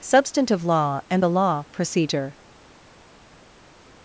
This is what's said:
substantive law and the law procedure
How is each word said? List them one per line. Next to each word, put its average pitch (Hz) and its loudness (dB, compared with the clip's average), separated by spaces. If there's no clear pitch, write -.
substantive 254 2
law 151 0
and 185 2
the 180 2
law 175 0
procedure 151 -4